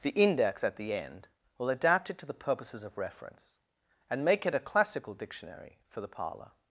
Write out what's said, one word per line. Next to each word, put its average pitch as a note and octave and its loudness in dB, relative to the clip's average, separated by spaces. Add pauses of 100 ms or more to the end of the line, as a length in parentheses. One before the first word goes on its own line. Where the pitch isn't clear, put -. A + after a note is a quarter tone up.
The C#3+ -2
index D3 4
at G#2 0
the G#2+ -4
end F2 -8 (320)
will B2 0
adapt E3 4
it F#3+ -8
to - -14
the C#3 -10
purposes A#2+ -4
of G2+ -10
reference, - -10 (500)
and C3+ -2
make G3+ 4
it D#3+ 0
a C3 2
Classical F3 0
Dictionary - -12 (100)
for - -10
the G2+ -8
parlor. - -8 (200)